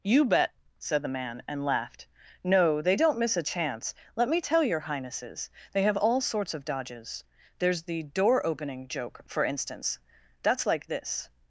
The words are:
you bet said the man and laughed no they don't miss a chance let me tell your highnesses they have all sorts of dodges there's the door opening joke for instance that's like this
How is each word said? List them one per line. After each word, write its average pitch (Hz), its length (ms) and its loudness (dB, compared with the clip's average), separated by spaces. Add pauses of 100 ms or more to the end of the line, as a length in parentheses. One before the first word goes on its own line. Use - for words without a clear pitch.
you 262 220 6
bet 170 240 4 (300)
said 147 240 -2
the 143 40 -4
man 127 400 -6
and 143 160 -4
laughed 123 440 -2 (360)
no 175 380 4
they 180 140 4
don't 269 240 2
miss 233 180 0
a 165 60 0
chance 139 500 -4 (220)
let 233 120 2
me 330 140 0
tell 330 220 2
your 185 160 0
highnesses 131 720 -8 (220)
they 196 100 2
have 208 120 2
all 233 260 2
sorts 214 340 -2
of 143 100 -8
dodges 123 580 -6 (360)
there's 180 240 0
the 165 180 -4
door 196 420 2
opening 135 440 -4
joke - 400 -6
for 139 180 0
instance - 540 -4 (420)
that's 233 240 0
like 165 220 0
this - 420 -6 (220)